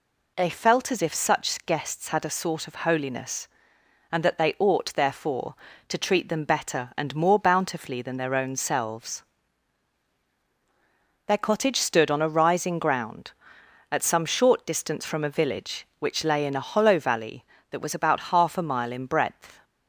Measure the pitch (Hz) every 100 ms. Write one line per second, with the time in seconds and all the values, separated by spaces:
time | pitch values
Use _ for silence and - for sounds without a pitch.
0 | _ _ _ - 180 - 226 247 - 233
1 | 165 - - 190 - - - 160 - -
2 | - 160 156 - 170 160 - - 165 160
3 | 139 117 123 - - _ _ _ _ _
4 | _ 170 170 - 160 - 202 170 - -
5 | 139 - 165 127 - - - - _ 170
6 | - 185 - 160 147 151 - 135 123 -
7 | 147 143 175 202 185 185 185 170 - 123
8 | 123 131 127 135 131 131 - 143 110 113
9 | - - _ _ _ _ _ _ _ _
10 | _ _ _ _ _ _ _ _ _ _
11 | _ _ - 208 - 214 269 247 - 175
12 | 151 147 156 160 165 175 180 170 151 131
13 | 110 - - _ - - _ _ _ 147
14 | - 170 160 - 254 - - 160 - 156
15 | - 160 147 143 147 98 - - - _
16 | 147 - 160 147 143 139 - 214 214 175
17 | 135 113 110 - _ _ _ - 151 165
18 | 160 - - 180 170 - 165 127 120 123
19 | 127 160 123 _ - - _ _